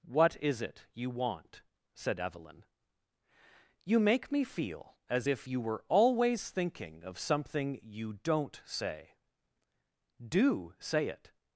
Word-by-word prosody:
"What 160 +6 +5
is 145 -5 0
it - - -8
you 120 +2 -4
want?" 120 -9 -4 0.3
said - - -3
Evelyn. - - -8 1.2
"You 225 +5 +5
make 220 +6 +4
me 285 -1 +3
feel 175 -10 -7
as 125 +3 +1
if 135 -2 0
you 130 -1 -2
were 110 -1 -4
always 240 +3 +5
thinking 125 - -4
of 95 0 -11
something 145 -2 -1
you 110 0 -8
don't 150 +7 -1
say.... - - -5 1.1
Do 200 - +3
say - - +1
it!" - - -9
140 Hz, 130 wpm, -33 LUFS, 115-190 Hz, 1.2 s, What